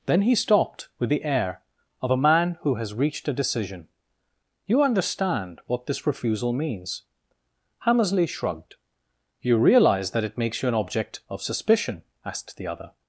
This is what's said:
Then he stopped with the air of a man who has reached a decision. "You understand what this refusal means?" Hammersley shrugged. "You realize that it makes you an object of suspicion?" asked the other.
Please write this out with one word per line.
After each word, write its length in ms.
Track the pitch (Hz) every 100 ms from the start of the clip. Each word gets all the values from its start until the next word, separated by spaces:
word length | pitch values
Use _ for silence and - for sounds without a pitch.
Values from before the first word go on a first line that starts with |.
Then 180 | - 170
he 120 | 208
stopped 540 | 247 - 208 127 - - _
with 100 | 117
the 140 | 147
air 380 | 147 135 95 90 _ _ _ _
of 100 | 127
a 80 | 131
man 400 | 147 165 175 170
who 140 | 147 113
has 180 | 110
reached 340 | 104 147 - -
a 60 |
decision. 540 | 127 139 120 95 90 78 _ _ _ _ _ _ _ -
"You 160 | 247
understand 760 | 277 214 - - 190 131 92 85 -
what 200 | 123 -
this 200 | 131 -
refusal 480 | - 117 107 120
means?" 500 | 123 156 101 90 - _ _ _ _ _ _ _ _
Hammersley 460 | - 240 196 190 170
shrugged. 500 | - 104 82 - - _ _ _ _ _ _
"You 160 | 123 113
realize 540 | 135 247 147 95 95
that 120 | 117
it 140 | 107 -
makes 240 | 117 -
you 60 | 131
an 60 |
object 460 | 113 92 110 - - _
of 120 | 98
suspicion?" 600 | - 113 - 220 - 90 _ _
asked 340 | - - - -
the 100 | 90
other. 240 | 85 - _